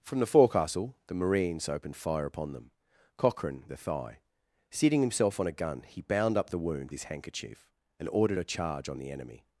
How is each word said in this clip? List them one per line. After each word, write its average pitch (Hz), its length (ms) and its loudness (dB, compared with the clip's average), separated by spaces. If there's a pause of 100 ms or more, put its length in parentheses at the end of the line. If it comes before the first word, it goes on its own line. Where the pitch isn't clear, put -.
From - 180 -4
the 123 60 4
forecastle 110 680 4 (120)
the 87 60 -8
marines 90 560 2
opened 73 260 -6
fire 78 300 -2
upon 73 280 -6
them. 60 180 -14 (460)
Cochrane 71 500 -2
the 67 100 -10
thigh. 65 420 -6 (500)
Seating 147 320 4
himself 110 380 2
on 90 80 0
a 82 40 -2
gun, 73 320 -4
he - 180 -14
bound 107 360 0
up - 120 0
the 90 80 -4
wound 76 340 -4
his 73 140 -10
handkerchief, - 680 -12 (280)
and 80 100 -6
ordered 104 300 2
a 87 80 -2
charge 76 440 -4
on 69 100 -6
the 67 120 -10
enemy. 64 360 -12 (140)